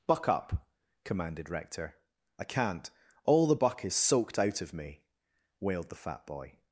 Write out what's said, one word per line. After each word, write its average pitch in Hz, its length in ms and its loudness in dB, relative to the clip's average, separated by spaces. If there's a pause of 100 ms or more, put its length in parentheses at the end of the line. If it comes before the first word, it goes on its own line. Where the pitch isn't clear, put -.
"Buck 160 200 4
up!" - 400 0 (360)
commanded 82 460 -4
Rector. 80 480 -8 (420)
"I - 40 -4
can't. 101 460 -2 (340)
All 160 240 6
the 151 80 6
buck - 300 2
is 95 120 -4
soaked - 440 2
out 101 220 0
of 85 120 -8
me," 76 320 -12 (540)
wailed 92 300 -2
the 78 60 -12
fat - 300 -10
boy. 69 320 -12 (140)